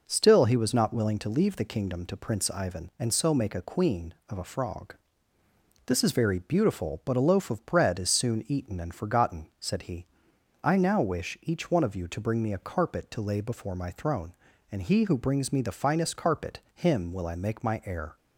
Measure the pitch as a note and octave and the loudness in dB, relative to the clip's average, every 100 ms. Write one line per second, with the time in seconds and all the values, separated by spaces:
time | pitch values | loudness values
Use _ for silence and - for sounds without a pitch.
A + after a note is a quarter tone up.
0 | _ - A3 G#3+ A#2 B2 A2 B2+ G#2+ B2 | _ 4 8 8 8 4 4 4 2 2
1 | G#2+ G#2+ G#2+ A#2+ G3+ - G#2+ A2+ G2 F2 | 0 0 -2 0 0 0 -4 -2 -2 -4
2 | F2 F#2+ - G#2+ - F#2 F#2+ F2+ E2+ - | -8 -10 -4 -2 -2 -2 -4 -6 -12 -6
3 | A#2 - D#3+ D3 G#2 G2 - - F3+ F2 | -2 0 2 2 0 -4 -4 0 0 0
4 | E2+ - - G2 F2+ - A#2+ E2+ F#2+ - | -6 -14 -10 -8 -6 -4 -4 -6 -12 -20
5 | _ _ _ _ _ _ _ _ - - | _ _ _ _ _ _ _ _ -2 2
6 | G3 - A2 F#2 - F#3 G#3+ - D#2+ D2 | 2 4 2 2 0 2 2 0 -6 -4
7 | - B2+ C#3+ G3 - A2 - F3 A#2+ F2+ | -2 2 4 4 0 -8 0 4 4 2
8 | F2+ - B2 A2 - C#3+ - F#2 E2+ - | 0 0 2 0 -2 -4 -4 -8 -8 -8
9 | G#2+ A#2+ A#2+ E2+ D#2 _ - F#2+ - F2 | 0 2 2 -2 -12 _ -6 -6 -6 -12
10 | - _ _ _ _ _ C#3+ F#3+ F3+ G#3 | -12 _ _ _ _ _ 2 4 4 2
11 | G#2+ F2 E2+ - - E3 - F3 B2+ F#2+ | 0 -2 -6 -8 -6 -6 0 0 0 -2
12 | F2 - A2 A2+ A2 G2 - - E3 F#2 | -6 -4 -2 0 -2 -4 -4 -2 -2 -2
13 | - - G#2 G#2 G#2+ A#2+ G2+ F2+ F2 - | -8 -6 -2 -2 -4 -8 -8 -6 -8 -4
14 | D3+ B2 E2 - _ _ _ G2+ F2 G#3 | -4 -4 -6 -16 _ _ _ -8 0 2
15 | G#3+ C3+ C3 C#3 C3 C#3 A2+ - C#3 D#3+ | 2 0 2 0 0 -2 -2 -2 0 0
16 | D#3+ - E3+ D3+ - - _ _ F3 B2+ | -2 0 0 0 -4 -12 _ _ 2 2
17 | F2 F#2 E2+ F2 G2+ A2 A#2 A2 - E2+ | -2 -4 -4 -2 -4 -2 -4 -4 -4 -6
18 | D2+ - _ | -8 -14 _